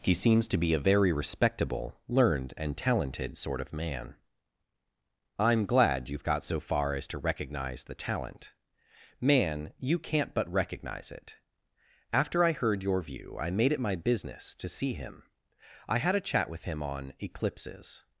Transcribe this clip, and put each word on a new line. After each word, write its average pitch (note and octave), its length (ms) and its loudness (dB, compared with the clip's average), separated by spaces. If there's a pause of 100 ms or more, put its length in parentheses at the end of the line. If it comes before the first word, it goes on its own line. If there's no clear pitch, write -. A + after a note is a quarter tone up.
He F2+ 140 4
seems A2+ 320 6
to F#2+ 100 2
be E2 160 4
a D#2 60 4
very F#2+ 340 6
respectable, C2+ 920 -2
learned, F2 500 4
and D2 180 -2
talented C#2+ 640 0
sort C2+ 240 -2
of C2 100 -6
man." C#2 440 -6 (1200)
"I'm A2 300 2
glad D#2+ 420 2
you've C#2+ 140 -6
got D2+ 200 0
so D#2+ 160 0
far C#2+ 360 0
as C2+ 140 -4
to D2 100 -6
recognize C#2 640 -4
the - 100 -10
talent." C2+ 600 -6 (680)
"Man, F2 580 2
you D3 220 0
can't - 340 -2
but F#2+ 180 -2
recognize C2 600 -2
it! - 240 -14 (760)
After D3+ 320 2
I E3+ 80 4
heard A2 300 0
your F#2+ 220 2
view G#1+ 360 -10
I D#2+ 120 -2
made A2+ 200 4
it C3 160 0
my G2+ 80 0
business F#2+ 600 -2
to - 120 -4
see - 280 -2
him. - 260 -10 (640)
I A#2 120 0
had F3 160 0
a G3 120 -2
chat - 220 0
with E2+ 140 -6
him D#2 180 -2
on C#2 380 -4
eclipses. - 840 -4 (160)